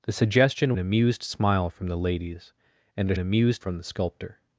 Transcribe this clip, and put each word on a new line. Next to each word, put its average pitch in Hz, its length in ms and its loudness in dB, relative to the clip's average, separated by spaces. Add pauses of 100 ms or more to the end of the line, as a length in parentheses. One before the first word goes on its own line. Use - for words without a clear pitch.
The - 80 -4
suggestion 127 600 2
an 117 60 0
amused 110 460 0
smile 98 480 0
from 92 180 -8
the 87 100 -4
ladies 87 560 -4 (420)
and 98 160 -2
a 92 60 2
amused 110 460 0
from 90 200 -8
the 85 60 -12
sculptor. - 560 -8 (200)